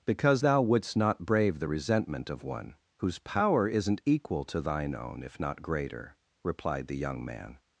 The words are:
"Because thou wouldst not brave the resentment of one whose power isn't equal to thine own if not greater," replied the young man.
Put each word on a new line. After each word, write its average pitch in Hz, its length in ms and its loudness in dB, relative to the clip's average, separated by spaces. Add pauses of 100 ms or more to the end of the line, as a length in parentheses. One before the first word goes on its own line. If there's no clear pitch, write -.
"Because 139 380 4
thou 139 200 6
wouldst 113 360 2
not 107 280 2
brave 104 340 4
the 76 100 -2
resentment 76 640 -2
of 69 120 -6
one 60 320 -8 (240)
whose 92 200 -2
power 185 500 2
isn't 104 360 2
equal 117 400 0
to 85 160 -4
thine 73 340 -2
own 62 280 -8
if 64 180 -14
not 71 220 -4
greater," 73 540 -6 (260)
replied 76 440 -4
the 69 100 -6
young 67 280 -4
man. 57 340 -12 (220)